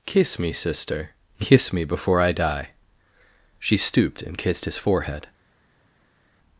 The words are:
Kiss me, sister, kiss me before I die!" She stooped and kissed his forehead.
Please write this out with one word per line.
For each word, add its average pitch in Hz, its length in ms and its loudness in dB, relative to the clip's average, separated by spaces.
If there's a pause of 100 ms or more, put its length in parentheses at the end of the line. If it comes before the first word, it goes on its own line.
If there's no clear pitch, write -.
Kiss - 340 2
me, 85 120 -2
sister, 80 600 -4 (280)
kiss - 340 6
me 87 120 -2
before 87 360 0
I 87 100 2
die!" 76 380 -4 (880)
She - 180 0
stooped - 460 0
and 82 160 -10
kissed - 280 -4
his - 120 -4
forehead. 78 500 -2 (1300)